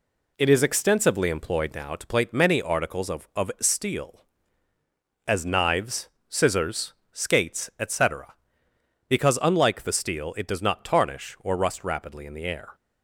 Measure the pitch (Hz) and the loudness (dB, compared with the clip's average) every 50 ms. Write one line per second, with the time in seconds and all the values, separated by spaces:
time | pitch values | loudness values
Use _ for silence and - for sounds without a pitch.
0 | _ _ _ _ _ _ _ - 139 135 143 127 139 143 - - - 196 214 208 | _ _ _ _ _ _ _ 2 6 6 8 6 6 2 0 0 2 2 2 4
1 | - 165 98 98 92 87 80 78 - - 90 80 78 76 - 78 71 71 80 - | 2 2 2 2 0 0 0 -2 -4 -2 0 0 0 -2 -4 -10 -10 -10 -10 -10
2 | - _ - 120 120 - - 127 165 185 175 123 - 87 82 80 80 - - 92 | -8 _ 0 0 0 0 2 2 2 4 4 0 0 0 0 0 0 -2 -4 -6
3 | 95 92 85 78 - _ _ 101 98 95 - _ - - - - - 208 160 82 | -4 -4 -6 -8 -10 _ _ -4 -4 -4 -4 _ -2 -2 -2 -2 -4 -6 -6 -6
4 | 69 - - _ _ _ _ _ _ _ _ _ _ _ _ _ _ _ _ _ | -8 -10 -16 _ _ _ _ _ _ _ _ _ _ _ _ _ _ _ _ _
5 | _ _ _ _ _ - 107 92 80 90 92 92 87 85 82 92 107 120 120 - | _ _ _ _ _ -2 0 0 0 0 0 2 2 2 2 0 -2 -4 -8 -8
6 | - _ _ _ _ _ - - 165 131 95 95 80 87 - - - - _ _ | -8 _ _ _ _ _ 0 2 2 4 4 2 0 0 -4 -8 -8 -10 _ _
7 | _ _ _ - - - - 127 90 80 - - - - _ - 110 - - - | _ _ _ -10 -2 2 2 2 2 0 -6 -10 -10 -10 _ -10 -8 -8 0 0
8 | 139 104 76 67 - - - _ _ _ _ _ _ _ _ _ _ _ _ _ | 0 0 0 -4 -14 -20 -20 _ _ _ _ _ _ _ _ _ _ _ _ _
9 | _ _ 131 - - 139 120 - 143 165 185 170 143 113 101 - - 92 - - | _ _ 0 4 4 2 2 4 2 2 4 4 4 4 2 0 -6 -4 -4 -2
10 | - - 87 76 73 82 95 104 98 - 101 87 98 104 92 _ _ - 165 170 | -4 -4 -6 -4 -6 -8 -6 -8 -6 -6 -6 -2 0 -2 -2 _ _ 0 2 2
11 | 117 71 69 67 - - - _ _ 95 92 90 95 90 - - - 92 80 73 | 2 0 -4 -12 -14 -16 -18 _ _ -4 0 0 0 -2 -2 -4 -6 -6 -6 -6
12 | - 80 73 73 73 73 73 78 82 87 85 71 - - - _ _ _ _ _ | -6 -12 -14 -14 -14 -12 -12 -8 -6 -6 -6 -8 -10 -20 -20 _ _ _ _ _